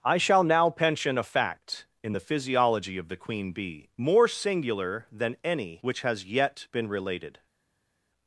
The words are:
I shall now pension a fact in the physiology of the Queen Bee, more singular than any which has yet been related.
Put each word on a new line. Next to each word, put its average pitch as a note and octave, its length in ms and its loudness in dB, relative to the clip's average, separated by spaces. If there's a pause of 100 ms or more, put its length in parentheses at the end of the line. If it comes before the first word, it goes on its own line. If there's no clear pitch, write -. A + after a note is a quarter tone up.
I D3+ 140 4
shall F#3+ 260 6
now E3 280 6
pension D3+ 480 0
a A#2 40 -2
fact - 640 -2 (180)
in G#2+ 120 -4
the G2 60 -2
physiology B2 760 0
of E2+ 140 -8
the F#2 80 -8
Queen G2+ 340 -6
Bee, E2+ 460 -10
more G3 300 4
singular A#2 840 -4
than A#2 320 -4
any A2+ 380 -6
which B2 180 -4
has A2 240 -4
yet B2 460 -2
been A#2 180 -4
related. F#2+ 520 -6 (880)